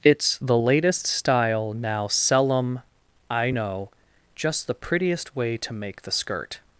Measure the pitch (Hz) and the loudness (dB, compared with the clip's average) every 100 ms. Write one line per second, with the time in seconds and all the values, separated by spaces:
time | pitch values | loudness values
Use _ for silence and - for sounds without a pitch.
0 | 147 147 - - 131 117 117 143 175 180 | 6 6 0 -2 2 4 4 4 2 0
1 | - - - 127 113 110 110 110 113 107 | -4 -2 2 2 2 0 -2 -4 -4 -2
2 | 104 - - 135 135 131 123 127 _ _ | -2 -2 2 2 4 2 0 -4 _ _
3 | _ _ _ 117 120 120 104 95 98 _ | _ _ _ -2 0 0 -2 -4 -8 _
4 | _ _ _ - 156 151 - - - 175 | _ _ _ -6 -4 -4 -6 -8 -4 -2
5 | 180 175 - 131 117 117 - 110 101 - | 0 -2 -6 -4 -4 -4 -6 -6 -8 -10
6 | - - - 92 55 - _ | -8 -6 -4 -6 -6 -14 _